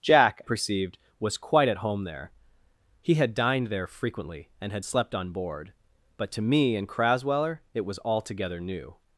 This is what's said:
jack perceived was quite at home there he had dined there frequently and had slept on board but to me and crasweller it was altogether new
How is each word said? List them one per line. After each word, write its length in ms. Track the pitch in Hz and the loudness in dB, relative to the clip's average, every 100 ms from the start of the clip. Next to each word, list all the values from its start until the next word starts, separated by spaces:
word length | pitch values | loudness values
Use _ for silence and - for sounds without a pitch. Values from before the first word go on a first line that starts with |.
jack 400 | - 151 117 - | 8 8 8 2
perceived 580 | - 113 - 98 95 - _ _ | -4 -4 -2 -2 -2 -8 _ _
was 180 | 107 - | -4 -4
quite 300 | - 156 135 | 2 4 4
at 100 | 95 | 2
home 260 | 113 101 | -2 -2
there 280 | 92 73 71 - _ _ _ _ _ _ | -4 -8 -14 -18 _ _ _ _ _ _
he 140 | - | 0
had 200 | 156 127 | 2 2
dined 340 | 110 123 131 117 | 2 0 0 0
there 180 | 101 90 | -2 -4
frequently 640 | - 117 - 80 78 - _ | -4 -6 -4 -10 -12 -16 _
and 120 | 101 | -6
had 120 | 104 | -6
slept 320 | - 127 113 | -2 -2 0
on 180 | 101 90 | -4 -4
board 420 | 87 90 73 76 _ _ _ _ - | -4 -4 -6 -12 _ _ _ _ -6
but 160 | 101 | -6
to 100 | - | -2
me 320 | 110 147 135 | 2 4 4
and 140 | 110 98 | 2 -2
crasweller 720 | - 117 127 135 143 156 160 _ | 0 2 2 0 0 -2 -6 _
it 100 | 117 | -6
was 160 | 98 98 | -4 -4
altogether 600 | 113 110 - 101 92 85 | 0 -2 -2 -6 -4 -4
new 340 | 90 92 67 - _ | -6 -6 -8 -18 _